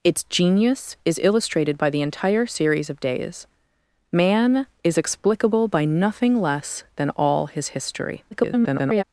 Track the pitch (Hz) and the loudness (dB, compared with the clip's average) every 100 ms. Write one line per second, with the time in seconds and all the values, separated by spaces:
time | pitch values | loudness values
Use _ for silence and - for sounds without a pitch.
0 | 175 165 - - 180 190 233 269 - - | 2 0 -4 0 2 4 2 0 -8 -4
1 | - 160 190 220 - 165 147 147 151 147 | -2 2 2 2 0 -2 -2 0 0 0
2 | 147 - 185 214 240 - 156 151 147 139 | -4 -2 0 0 -2 0 0 0 -4 -6
3 | 131 127 117 - - _ _ _ _ _ | -4 -4 -8 -12 -20 _ _ _ _ _
4 | _ 170 180 214 240 262 269 _ 170 160 | _ 2 4 4 2 0 -2 _ 0 0
5 | - - 196 214 226 220 226 165 151 156 | -2 -2 0 2 2 2 2 0 2 2
6 | 202 - 247 240 165 143 - - - - | 0 2 0 2 0 -2 -6 -14 -14 -4
7 | 143 - 143 143 151 151 - 139 - - | -4 0 2 2 -2 -6 -6 -8 -8 -8
8 | - - _ - - 247 233 135 139 214 | -8 -8 _ -12 -4 0 0 0 0 -2
9 | 190 | -2